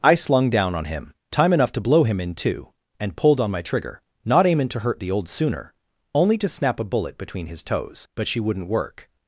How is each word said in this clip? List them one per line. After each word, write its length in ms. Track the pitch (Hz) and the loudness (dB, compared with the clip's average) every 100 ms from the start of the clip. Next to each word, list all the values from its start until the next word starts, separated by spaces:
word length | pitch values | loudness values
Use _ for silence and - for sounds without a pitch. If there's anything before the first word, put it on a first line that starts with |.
"I 120 | 143 | 6
slung 340 | 170 - 131 131 | 4 4 2 4
down 240 | 110 95 | 2 0
on 120 | 85 | -2
him 280 | 78 78 - _ _ | -4 -8 -8 _ _
time 240 | - 175 | 2 4
enough 180 | 170 123 | 4 2
to 80 | - | 0
blow 220 | 104 156 | 2 4
him 160 | 120 98 | 4 0
in 140 | 90 | -4
two, 360 | 85 117 - - _ _ _ | -2 -2 -4 -10 _ _ _
and 160 | 104 | -8
pulled 240 | - 151 135 | 2 4 4
on 120 | 107 | 0
my 100 | 92 | -4
trigger, 400 | 87 127 60 - _ _ | -4 -6 -6 -14 _ _
not 220 | 113 143 185 | 2 4 4
aimin' 220 | 160 131 | 2 0
to 100 | 120 | -2
hurt 200 | 117 - | -4 -4
the 120 | 92 | -2
old 180 | 98 85 | -4 -4
sooner, 440 | - 156 69 - _ _ _ _ | -4 -2 -2 -10 _ _ _ _
only 220 | 143 190 220 | 0 2 2
to 100 | 202 | -2
snap 300 | - 135 113 | -2 -2 -2
a 40 | |
bullet 340 | 104 117 78 - | -2 -2 -4 -8
between 280 | 92 92 78 | -10 -8 -8
his 140 | 82 | -10
toes, 460 | - 95 - - - | -4 -4 -4 -12 -12
but 120 | - 107 | -6 -4
she 120 | 120 | -2
wouldn't 300 | 107 95 90 | -2 -4 -2
work. 400 | 107 78 - - _ | -4 -4 -12 -20 _